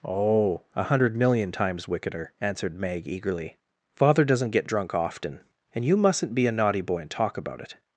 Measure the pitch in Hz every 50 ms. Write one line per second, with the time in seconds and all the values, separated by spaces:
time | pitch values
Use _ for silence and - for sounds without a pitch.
0 | - 92 92 98 104 107 110 110 107 98 85 - _ _ _ - 95 - 143 131
1 | 131 117 110 113 123 127 123 117 104 92 85 - 104 95 90 85 - - 87 82
2 | - 98 - 82 82 - _ _ 104 101 98 - - 90 80 90 98 90 90 87
3 | - 69 90 92 92 98 92 85 78 80 - _ _ _ _ _ _ _ _ -
4 | 139 143 151 156 151 135 135 120 127 113 104 104 - - 110 104 95 85 - 87
5 | 82 82 - - - 78 69 - - _ _ _ _ _ _ 117 120 139 185 214
6 | 208 196 185 - - 117 113 127 123 120 113 110 107 104 101 98 87 92 90 85
7 | 78 73 - - 113 107 - - 76 69 64 62 62 - - _ _ _ _